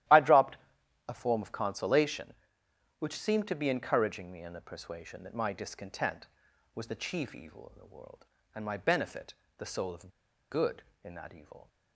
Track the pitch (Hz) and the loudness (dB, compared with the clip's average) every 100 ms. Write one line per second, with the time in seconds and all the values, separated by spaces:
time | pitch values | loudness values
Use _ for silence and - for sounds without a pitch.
0 | _ 156 143 143 127 - _ _ _ _ | _ 8 12 8 8 -6 _ _ _ _
1 | - 117 123 113 98 - 101 98 95 139 | -12 -6 -2 0 -2 -4 -4 -2 2 4
2 | 147 - - - _ _ _ _ _ _ | 2 -4 -12 -18 _ _ _ _ _ _
3 | 156 - - 214 208 151 147 127 - 131 | -8 -4 0 0 0 -2 0 0 2 4
4 | 107 95 90 90 85 87 - 87 - 85 | 4 0 -12 -12 -12 -12 -12 -14 -10 -10
5 | 82 98 92 113 107 95 98 - 98 - | -10 -14 -10 -4 -4 -4 -10 -10 -12 -4
6 | 120 82 - _ _ _ _ - 113 113 | -4 -4 -18 _ _ _ _ -12 -8 -8
7 | - 175 135 - 80 - - - - 67 | -4 -4 -4 -8 -14 -16 -18 -20 -20 -18
8 | - - - _ _ 110 107 104 156 170 | -18 -20 -20 _ _ -8 -6 0 2 2
9 | 95 - - - _ - - - 92 87 | 0 -8 -14 -20 _ -12 -8 -4 -4 -6
10 | 95 _ _ _ _ 147 143 - - _ | -16 _ _ _ _ -2 -2 -2 -20 _
11 | 95 85 78 80 73 - - _ _ | -14 -12 -14 -16 -20 -20 -20 _ _